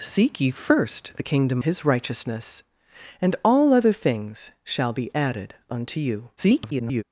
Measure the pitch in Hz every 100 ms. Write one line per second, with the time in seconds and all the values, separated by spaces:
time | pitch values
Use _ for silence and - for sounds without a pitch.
0 | - - 247 - 135 - - 302 131 -
1 | - - - 139 131 127 139 180 147 123
2 | - - - 113 - - _ _ _ -
3 | - - 185 - 214 262 294 254 220 208
4 | 156 110 104 107 - _ - - 123 117
5 | 117 151 143 110 95 - _ 120 120 160
6 | 139 107 120 - 185 269 - 135 117 120
7 | -